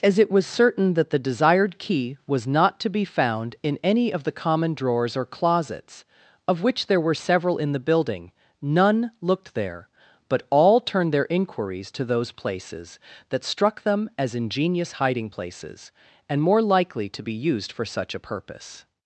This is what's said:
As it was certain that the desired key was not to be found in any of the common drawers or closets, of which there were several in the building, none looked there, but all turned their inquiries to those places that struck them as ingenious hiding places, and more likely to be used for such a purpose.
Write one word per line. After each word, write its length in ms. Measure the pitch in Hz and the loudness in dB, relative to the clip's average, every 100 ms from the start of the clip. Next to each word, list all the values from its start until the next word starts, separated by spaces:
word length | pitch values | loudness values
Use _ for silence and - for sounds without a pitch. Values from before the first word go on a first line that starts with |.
As 140 | 202 190 | 4 4
it 140 | 208 | 4
was 160 | 196 - | 4 0
certain 480 | - 240 - 190 | 2 2 4 0
that 160 | 165 151 | 2 0
the 80 | 147 | 0
desired 580 | 131 117 151 180 202 - | -2 2 4 4 2 -4
key 400 | - 160 120 - | -2 -2 -2 -8
was 220 | - 139 117 | -2 -2 0
not 320 | 147 180 - | 2 2 0
to 100 | 220 | -4
be 160 | 202 | -4
found 500 | 196 - 123 110 113 - | -2 0 0 0 -6 -6
in 160 | 151 143 | -4 -2
any 280 | 180 226 240 | 0 2 0
of 120 | 170 | -2
the 80 | 139 | -6
common 420 | - 170 160 165 | -4 -2 0 0
drawers 420 | 151 131 120 120 | -2 0 0 0
or 100 | 135 | -4
closets, 800 | 123 - 170 170 143 85 _ - _ _ _ _ - | -8 -2 0 0 -2 -10 _ -20 _ _ _ _ -2
of 160 | 175 | 2
which 240 | 214 254 - | 2 0 0
there 140 | 190 | 2
were 120 | 160 | 2
several 460 | 151 - 180 180 170 | -2 2 2 2 -2
in 120 | 147 | -2
the 80 | 139 | -2
building, 520 | 135 165 135 92 87 _ _ _ | 2 2 2 -6 -10 _ _ _
none 500 | 143 160 196 220 233 _ | 0 4 4 4 -2 _
looked 320 | 175 185 - | -2 -2 -2
there, 360 | - 95 87 - _ _ _ _ | -6 -6 -6 -16 _ _ _ _
but 160 | 127 - | -4 2
all 320 | 143 175 240 | 4 6 4
turned 320 | - 196 170 | 2 0 0
their 140 | 143 - | 0 0
inquiries 640 | 175 190 - 101 92 98 | -2 -2 -4 -6 -6 -10
to 140 | - | -8
those 260 | 120 120 120 | -2 -2 -2
places 680 | - 113 92 - 82 85 - - - _ | -6 -6 -6 -10 -14 -16 -20 -20 -20 _
that 140 | 131 | -6
struck 400 | - - 208 - | -6 0 0 0
them 260 | 208 202 214 - | -2 -2 -4 -4
as 160 | 131 | -4
ingenious 600 | 120 113 131 165 175 170 | -2 -4 -2 -2 -2 -4
hiding 360 | - 135 123 110 | -2 -2 -2 -6
places, 640 | - 90 - - - - _ _ _ - | -10 -12 -12 -16 -16 -20 _ _ _ -4
and 120 | 143 | 0
more 200 | 160 220 | 2 2
likely 480 | 220 185 180 120 101 | 4 2 2 -4 -6
to 140 | - | -8
be 100 | 107 | -8
used 380 | 110 151 117 - | -4 -2 -2 -4
for 140 | - | -8
such 300 | 110 - 92 | -6 -6 -6
a 60 | 95 | -10
purpose. 680 | - 101 - - - - _ _ | -10 -10 -10 -18 -18 -20 _ _